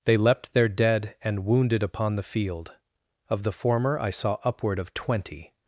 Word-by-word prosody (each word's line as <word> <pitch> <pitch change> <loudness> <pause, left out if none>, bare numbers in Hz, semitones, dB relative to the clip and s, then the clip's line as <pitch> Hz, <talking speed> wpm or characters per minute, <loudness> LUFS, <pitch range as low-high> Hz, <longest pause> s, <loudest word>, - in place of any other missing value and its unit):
They 115 - +6
leapt 120 +4 +3
their 120 -3 +5
dead 110 0 +1
and 105 -3 -3
wounded 115 -1 +3
upon 105 +2 -2
the 100 - -3
field; 95 -5 -5 0.5
of 105 -2 -2
the 110 -2 -1
former 125 +6 +1
I 110 -3 -2
saw 100 +2 -1
upward 110 -5 -1
of 95 -1 -7
twenty. 115 -6 -5
110 Hz, 180 wpm, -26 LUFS, 100-115 Hz, 0.5 s, They